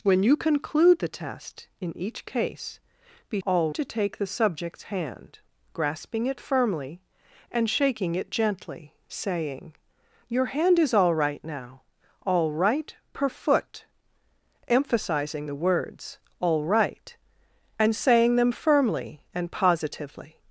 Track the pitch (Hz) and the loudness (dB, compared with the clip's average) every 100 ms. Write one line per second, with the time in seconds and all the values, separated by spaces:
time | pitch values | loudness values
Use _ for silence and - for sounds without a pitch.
0 | 202 185 208 294 320 294 - 302 349 349 | 4 4 4 2 2 0 0 4 6 4
1 | 165 - 151 - - - - _ 175 - | 0 -6 -10 -10 -14 -18 -20 _ -8 -6
2 | 196 - - 254 185 - - - _ _ | -8 -8 -8 -4 -4 -6 -14 -14 _ _
3 | _ - _ 202 - 180 160 151 277 226 | _ -20 _ -4 0 0 0 -2 -4 -2
4 | 202 - 196 - 220 160 170 - - 190 | -2 -2 -6 0 0 0 -10 -10 -8 -4
5 | 147 95 - - _ _ _ - 151 160 | -4 -8 -16 -20 _ _ _ -4 -4 -4
6 | - 220 240 269 - 262 240 160 135 175 | -8 -4 -4 -6 -2 0 2 -2 -6 -12
7 | _ _ _ - _ 233 226 - 277 233 | _ _ _ -20 _ -2 -2 2 0 2
8 | 170 170 - - 220 202 - 139 147 _ | -2 -2 -2 0 0 -2 -8 -12 -12 _
9 | _ - 202 175 156 135 156 - _ _ | _ -8 -4 -2 -4 -6 -12 -20 _ _
10 | _ _ _ 240 247 254 349 339 311 220 | _ _ _ -2 0 2 4 4 4 4
11 | 180 160 147 147 156 147 123 131 _ _ | 4 2 0 -2 -8 -8 -10 -18 _ _
12 | _ _ - 180 160 151 190 285 302 - | _ _ 0 2 2 2 2 0 -4 -16
13 | _ - 277 - - 208 - - _ _ | _ -4 -4 -2 2 2 0 -20 _ _
14 | _ _ _ _ _ _ - 247 285 226 | _ _ _ _ _ _ 0 0 2 -2
15 | - 151 147 147 151 143 175 175 - - | 0 -2 -2 -6 -6 -2 0 0 -2 -10
16 | - - _ _ 175 160 151 220 185 - | -18 -18 _ _ 0 0 2 2 0 -4
17 | - - _ _ _ _ _ - 220 220 | -20 -20 _ _ _ _ _ 0 0 2
18 | - 233 233 240 240 226 - 294 254 147 | 4 4 4 4 2 0 2 4 4 -2
19 | 120 147 _ 180 175 - 185 170 151 - | -6 -12 _ -6 -6 2 2 2 -2 -6
20 | 143 - - _ _ | -12 -12 -18 _ _